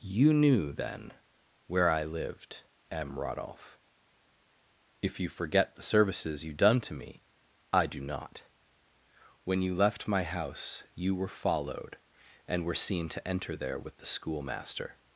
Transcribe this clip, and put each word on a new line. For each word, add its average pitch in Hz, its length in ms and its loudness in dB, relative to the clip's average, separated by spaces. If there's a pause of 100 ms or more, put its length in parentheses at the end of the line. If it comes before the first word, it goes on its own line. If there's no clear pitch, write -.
"You 113 300 6
knew, 135 400 6
then, 110 400 -6 (540)
where 90 240 4
I 78 140 2
lived, 78 580 -6 (260)
M. 71 300 -4
Rodolph?" - 580 -8 (1200)
"If 95 200 -4
you 90 100 -2
forget 90 460 0
the - 80 -6
services 90 600 2
you 80 100 -6
done 104 280 6
to - 140 -6
me, 62 260 -12 (500)
I 90 140 4
do 71 160 -8
not. - 400 -8 (1000)
When 95 180 0
you 92 140 0
left 101 320 2
my 98 160 0
house 82 580 -6 (140)
you 92 180 0
were 95 140 -2
followed, - 720 -2 (500)
and 87 180 0
were 85 80 0
seen 85 360 0
to - 180 -6
enter 92 280 -2
there 67 220 -4
with - 200 -10
the - 100 -6
Schoolmaster." - 920 -4 (180)